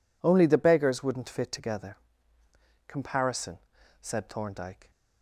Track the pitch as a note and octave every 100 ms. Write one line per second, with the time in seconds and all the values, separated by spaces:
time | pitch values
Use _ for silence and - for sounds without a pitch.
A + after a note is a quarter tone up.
0 | _ _ E3 F#3 E3 C#3+ E3+ E3 C#3 B2
1 | C3+ B2+ A#2+ - B2 - A2+ G#2+ G2 -
2 | _ _ _ _ _ _ _ _ - C#3+
3 | B2+ C#3 C3 A#2+ - E2+ _ _ _ _
4 | - A2+ - A2+ G#2 G2 F2+ F#2+ _ _
5 | _ _